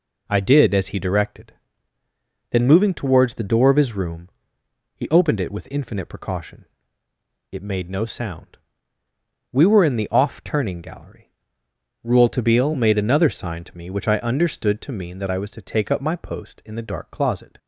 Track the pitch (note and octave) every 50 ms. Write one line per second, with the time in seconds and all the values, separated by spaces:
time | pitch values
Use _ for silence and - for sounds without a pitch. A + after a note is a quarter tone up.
0 | _ _ _ _ _ _ G#2 G2+ G2 G#2 C3+ D3+ B2 F#2+ G2 G2 F#2+ - - F#2+
1 | F2 F#2 F#2+ G#2 G#2 - _ - - - - _ _ _ _ _ _ _ _ _
2 | _ _ _ _ _ _ _ _ _ _ - A#2+ A#2+ B2+ D3+ F3+ G3+ G3+ F#3 -
3 | - C3+ C3 C3 C3 B2 - - G#2+ F2+ A2+ A2+ B2+ C3+ C3+ D3 C#3+ B2 G#2+ G2+
4 | F2+ E2+ E2+ E2 E2+ F2 _ _ _ _ _ _ _ _ _ _ _ _ _ _
5 | - - D#3 F3 E3+ - A#2+ F#2+ F2+ D2+ G2+ F#2+ - - C#3 C#3+ - - A2 G2
6 | F2 _ - - - - F#2+ F2 - - - - - _ _ _ _ _ _ _
7 | _ _ _ _ _ _ _ _ _ _ - F#2 F2+ G2+ G2 F#2+ F2+ E2+ F#2+ F#2+
8 | A2 A2+ - - A#2+ G#2 E2+ - - _ - _ _ _ _ _ _ _ _ _
9 | _ _ _ _ _ _ _ _ _ _ - B2+ D#3+ G3+ A3 G#3+ F3+ D3+ B2+ A2+
10 | G#2+ - - A#2+ C#3 D3 - - _ - - D3 C3 G2+ F2+ F2 E2 F2+ F2+ -
11 | F2 F2+ E2+ - _ _ _ _ _ _ _ _ _ _ _ _ _ _ _ _
12 | - A#2 B2 B2 B2 A#2 - - A2 A#2 A2+ A#2+ B2+ D3+ D#3+ C3 A#2 A2 G#2+ G#2
13 | G2+ A2 C3 D#3 E3+ C3+ - - - F2 E2 E2+ E2 - - F2 E2+ F2+ F#2 G2
14 | - G#2+ G#2+ G#2+ A#2 A#2 A#2+ C#3+ E3+ E3+ - - - G#2+ G#2 - - - B2+ G2
15 | F2+ F2 F2+ F#2+ G2 F#2 F#2 F#2+ G2+ G2+ - A2 - - - A2+ G#2 - C#3 -
16 | C3+ D#3 F3 E3 - - - - G2+ - - - _ - G#2+ A2+ A2+ - F#2+ D#2
17 | - _ - - C#3 C3 G2+ - - - _ - _